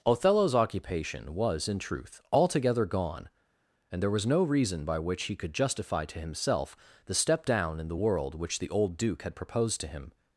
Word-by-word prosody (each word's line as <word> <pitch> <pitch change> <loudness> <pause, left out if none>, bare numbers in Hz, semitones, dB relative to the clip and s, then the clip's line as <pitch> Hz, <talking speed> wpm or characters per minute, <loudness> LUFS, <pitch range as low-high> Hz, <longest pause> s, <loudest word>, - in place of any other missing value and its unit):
Othello's 190 - +5
occupation 95 -8 -1
was, 115 +3 0
in 105 -2 -1
truth, - - -8
altogether 130 -10 +4
gone, 85 -3 -4 0.6
and 90 +2 -4
there 100 - +2
was 105 +1 +1
no 165 +7 +5
reason 125 - +1
by 80 0 -1
which 90 +3 -3
he 105 - -4
could 85 -5 -8
justify 135 - -1
to - - -11
himself 80 -2 -2 0.3
the - - -4
step 160 0 +4
down 85 - +1
in 80 - -7
the 85 - -6
world 85 -6 0
which 85 +1 -3
the - - -6
old 100 -4 0
Duke 115 -7 -1
had - - -8
proposed 115 -4 -1
to - - -6
him. - - -12
105 Hz, 190 wpm, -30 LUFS, 85-120 Hz, 0.6 s, Othello's